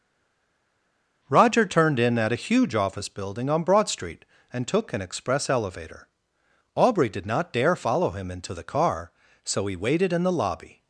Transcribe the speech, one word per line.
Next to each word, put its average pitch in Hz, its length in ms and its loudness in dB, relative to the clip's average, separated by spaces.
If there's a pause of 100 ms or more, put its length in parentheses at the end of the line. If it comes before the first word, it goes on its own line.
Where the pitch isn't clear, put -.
(1300)
Roger 220 360 6
turned 156 340 2
in 120 200 4
at 110 140 2
a 113 100 -4
huge 233 320 2
office 98 340 -2
building 101 400 -6
on 160 140 0
Broad 202 260 4
Street - 360 -10 (280)
and 123 140 -4
took 220 260 -2
an 107 80 -4
express - 480 -4
elevator. 95 600 -4 (680)
Aubrey 180 340 4
did 98 180 -8
not 131 260 -2
dare 143 220 2
follow 139 380 0
him 92 200 -8
into 90 240 -10
the 82 100 -12
car, 107 480 -2 (320)
so 101 220 -4
he 95 100 -6
waited 165 360 0
in 175 100 0
the 185 100 0
lobby. 101 460 -4 (100)